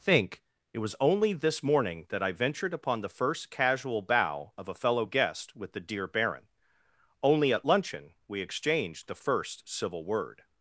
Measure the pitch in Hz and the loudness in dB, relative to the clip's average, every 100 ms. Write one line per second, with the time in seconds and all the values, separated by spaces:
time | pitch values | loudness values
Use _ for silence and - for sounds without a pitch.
0 | - 156 92 - _ _ _ 113 110 - | 6 4 4 -8 _ _ _ -6 -6 2
1 | 139 202 214 175 156 - 139 147 104 82 | 4 4 2 2 -2 0 2 2 2 -4
2 | 78 98 95 87 127 151 190 165 - 113 | -6 -2 -2 0 -2 -2 -6 -4 -4 -4
3 | 101 - 131 165 - - 127 131 131 110 | -4 -2 -2 -2 -8 0 2 2 -2 -4
4 | 95 120 87 73 73 - 95 90 123 120 | 2 2 2 -2 -10 -12 -10 -2 0 2
5 | 107 135 107 78 - - 98 101 87 104 | 0 0 0 -2 -14 -12 -10 -10 -8 -6
6 | 95 113 110 67 _ _ _ _ _ _ | -2 0 0 -2 _ _ _ _ _ _
7 | _ _ 135 156 143 110 139 196 175 76 | _ _ 2 4 4 2 4 2 2 -10
8 | 73 _ - 101 90 - 147 160 95 80 | -14 _ -8 -6 -4 -4 0 0 -2 -8
9 | - 92 - 117 - - - - 101 85 | -12 -6 0 0 -2 -12 -10 -6 -4 -4
10 | 80 107 67 55 _ _ | -2 -2 -4 -12 _ _